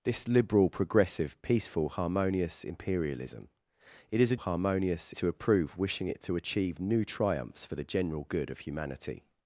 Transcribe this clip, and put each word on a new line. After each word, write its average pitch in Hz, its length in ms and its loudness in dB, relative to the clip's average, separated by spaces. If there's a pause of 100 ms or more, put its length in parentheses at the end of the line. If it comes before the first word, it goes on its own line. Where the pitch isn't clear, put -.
This - 240 -2
liberal, 110 440 6
progressive, 90 720 2
peaceful, 87 460 0
harmonious 92 720 -2
Imperialism, 71 880 -6 (600)
it 110 100 0
is 120 120 4
a 127 60 2
harmonious 92 760 0
to - 140 0
approve 85 500 2
wishing 92 300 -2
it - 140 -4
to 87 140 -2
achieve 90 440 -2
new 104 240 2
triumphs 78 600 -2
for - 120 -8
the 71 80 -6
general 80 440 -2
good 71 220 -2
of 65 100 -10
Humanity. 73 640 -8 (220)